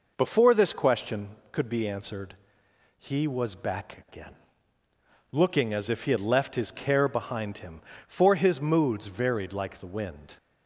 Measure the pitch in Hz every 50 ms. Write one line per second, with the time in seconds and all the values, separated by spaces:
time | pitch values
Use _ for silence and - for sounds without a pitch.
0 | _ _ _ - 131 - - 214 233 247 240 208 202 - - - - 135 120 -
1 | - - 113 104 104 104 104 - _ _ - - 135 113 117 117 110 104 101 98
2 | 95 - 107 98 98 92 - _ _ _ _ _ _ _ _ _ _ _ _ _
3 | - - 139 143 151 151 131 127 123 110 92 92 - 107 92 98 - - - -
4 | - _ - 85 78 71 - _ _ _ _ _ _ _ _ _ _ _ _ _
5 | _ _ _ _ _ _ - 139 175 180 - 151 123 110 104 104 101 104 117 -
6 | - 147 127 101 98 107 120 135 139 - - 127 113 - - - - 143 139 139
7 | 143 135 - - - - 127 113 110 104 98 - - 87 80 80 _ - - -
8 | - _ - - 180 196 196 156 170 185 165 131 147 151 160 165 156 131 110 104
9 | - 101 90 101 123 127 123 107 95 90 98 98 98 95 - - - 90 92 107
10 | 104 90 73 73 73 71 - _ _ _ _ _ _